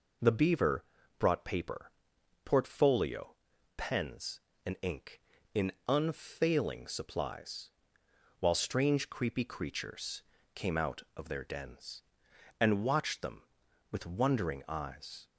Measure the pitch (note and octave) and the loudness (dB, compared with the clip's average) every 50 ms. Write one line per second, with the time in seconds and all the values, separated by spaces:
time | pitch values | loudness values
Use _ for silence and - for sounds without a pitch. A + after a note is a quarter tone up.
0 | _ _ _ _ A#2 A#2 A2+ G#2+ D3 F3 F3 - - D#2 C#2 - - _ _ _ | _ _ _ _ 4 4 6 6 4 4 4 4 4 2 2 0 -6 _ _ _
1 | _ _ _ _ - F#2 F2 - _ - G2+ F2+ - - - - - - _ _ | _ _ _ _ 4 4 4 2 _ -4 -4 -4 -4 -4 -8 -10 -10 -18 _ _
2 | _ _ _ _ _ _ _ _ _ - - C3+ B2 - - - D3+ C#3+ C3 G#2+ | _ _ _ _ _ _ _ _ _ 2 2 2 2 0 2 4 6 6 6 4
3 | E2+ C2+ A#1 G#1+ - - - _ _ _ _ _ _ _ _ - - - C3 G#2 | 2 0 -2 -8 -10 -12 -18 _ _ _ _ _ _ _ _ -8 -4 -2 0 -2
4 | D#2+ C2+ A#1 - - - - - _ _ _ _ _ F#2 F#2 - - F2+ D#2 C2+ | -2 -2 -8 -10 -10 -10 -10 -12 _ _ _ _ _ -6 -6 -4 -4 -4 -4 -6
5 | _ - - - _ _ _ _ _ _ _ G#2+ F#2+ F#2 - _ _ - C3+ D3 | _ -18 -20 -20 _ _ _ _ _ _ _ 0 0 0 -2 _ _ 0 2 2
6 | D#3 D#3+ D#3 - - - - - E3 E3 E3 D3 A2 D#2 B1 A#1 B1+ - - - | 2 0 -4 -6 -14 -18 -2 0 2 2 2 2 0 0 -4 -6 -10 -10 -8 -8
7 | - - - - D2 C2 - D#2+ E2 - - - - - _ _ _ _ _ _ | -10 -6 -4 -4 -4 -4 -6 -10 -12 -14 -14 -14 -14 -18 _ _ _ _ _ _
8 | _ _ _ _ _ _ _ _ - F2 E2+ - - - - B2+ C#3 D3 C#3+ C#3+ | _ _ _ _ _ _ _ _ 4 4 4 4 0 0 0 2 4 4 4 2
9 | - - - - B2+ A#2 - B2+ A#2+ - - - F2 C#2+ - - - - - - | 0 -4 -4 -2 -2 0 0 -2 -4 -4 -4 -4 -4 -4 -4 -6 -8 -8 -10 -10
10 | - - - - _ _ _ _ _ _ _ - - F#2+ E2 D#2+ D#2+ C#2+ B1+ - | -10 -10 -10 -12 _ _ _ _ _ _ _ -4 -2 0 2 2 0 0 -4 -8
11 | - _ _ - D2+ D2 D2 C#2 C2 - C#2+ C#2+ C#2 B1 A#1+ - - - - - | -14 _ _ -14 -8 -6 -6 -6 -6 -6 -6 -8 -8 -10 -14 -16 -16 -16 -16 -16
12 | _ _ _ _ _ _ _ - - - _ _ A2+ A2 G#2 G2+ G#2+ B2 C#3+ D3+ | _ _ _ _ _ _ _ -20 -20 -20 _ _ 4 4 4 2 2 2 0 0
13 | - - - - - C#2 A1 G#1 _ _ _ _ _ _ _ _ _ _ - G2+ | 0 -2 -6 -4 -6 -8 -8 -10 _ _ _ _ _ _ _ _ _ _ -8 -8
14 | - F2+ F2 G2 B2+ C#3 C#3 A2+ F#2 D#2+ C#2+ C#2 C2+ - D#2 D#2 C#2+ C2+ C2+ - | -6 -6 -2 0 2 2 2 2 0 -2 -4 -6 -8 -6 -6 -6 -6 -8 -10 -14
15 | - - - - - _ _ | -16 -18 -18 -18 -20 _ _